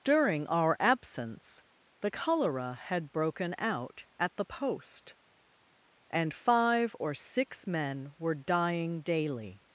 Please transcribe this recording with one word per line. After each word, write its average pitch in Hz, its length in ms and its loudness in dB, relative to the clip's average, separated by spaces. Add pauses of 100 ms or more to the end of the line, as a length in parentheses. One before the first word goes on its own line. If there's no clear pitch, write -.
During 247 440 4
our 165 340 4
absence - 840 0 (360)
the 208 100 -2
cholera 147 720 0
had 170 320 -4
broken 165 460 -2
out 160 480 -4 (140)
at 180 160 0
the 202 100 -2
post, - 720 -8 (960)
and 160 240 0
five 233 680 2
or 147 140 -2
six - 520 -4
men 143 520 -4
were 165 160 -2
dying 170 680 0
daily. 143 600 -2 (140)